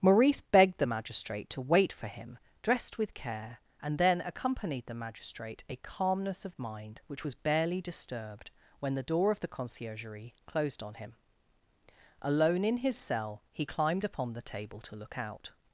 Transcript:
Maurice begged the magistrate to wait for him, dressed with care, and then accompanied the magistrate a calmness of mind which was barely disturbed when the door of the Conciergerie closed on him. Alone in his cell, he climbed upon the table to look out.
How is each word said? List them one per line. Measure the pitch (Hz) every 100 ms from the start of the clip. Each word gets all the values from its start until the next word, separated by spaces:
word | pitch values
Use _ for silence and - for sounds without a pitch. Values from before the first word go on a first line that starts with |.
Maurice | 185 202 269 -
begged | - 190 190 -
the | 135
magistrate | 110 - - - 107 -
to | -
wait | 127 170 190
for | - 104
him, | - 117 117 _ _
dressed | - 240 - -
with | 214
care, | - 127 110 113 117 _ _
and | 147 151
then | 180 175
accompanied | - - 254 262 180 131 -
the |
magistrate | 117 117 107 - - 113 110 -
a | -
calmness | - - 190 190 196 185 185
of | -
mind | 120 107 107 113 -
which | 139
was | 147
barely | - 151 156 165 185
disturbed | 180 - - 120 107 104 - _ _ _
when | 139
the | 135
door | 131 160 202
of | 208
the | -
Conciergerie | - 120 - 113 107 113 107 117 _ -
closed | 160 151 -
on | 104
him. | 107 110 - _ _ _ _ _ _ - _ - _
Alone | 143 147 160 180
in | 208 240
his | 269 -
cell, | - 117 107 107 _
he | -
climbed | 147 - 151 185
upon | 202 - 123
the | 113
table | - 104 107 104
to | - 107
look | 107 -
out. | 107 98 - _ _